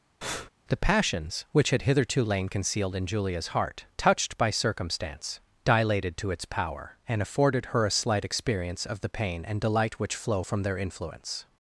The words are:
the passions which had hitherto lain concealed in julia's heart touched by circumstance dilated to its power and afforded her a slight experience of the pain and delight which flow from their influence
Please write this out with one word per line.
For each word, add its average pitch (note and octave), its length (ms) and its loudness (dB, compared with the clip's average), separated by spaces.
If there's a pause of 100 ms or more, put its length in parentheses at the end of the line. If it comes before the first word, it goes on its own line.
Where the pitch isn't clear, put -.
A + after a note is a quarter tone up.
(680)
the - 140 0
passions F2+ 680 0
which D3 180 4
had B2+ 140 2
hitherto C3+ 420 2
lain F#2+ 240 0
concealed F#2+ 480 -2
in F#2 100 -2
julia's F#2+ 420 -2
heart - 380 -2 (120)
touched - 400 4
by A2 120 4
circumstance - 920 -4 (240)
dilated G#2+ 520 4
to G2 140 -2
its - 140 -4
power D#2+ 500 -6 (100)
and G#2+ 160 0
afforded C3 440 2
her A2+ 200 2
a G2 60 2
slight G#2 320 2
experience F2+ 640 -2
of G#2 160 -6
the G#2+ 80 -4
pain F2 340 -4
and G#2+ 160 -4
delight A2 400 2
which - 160 -2
flow G2+ 260 0
from G2 220 -2
their F#2+ 160 0
influence E2+ 680 -6 (200)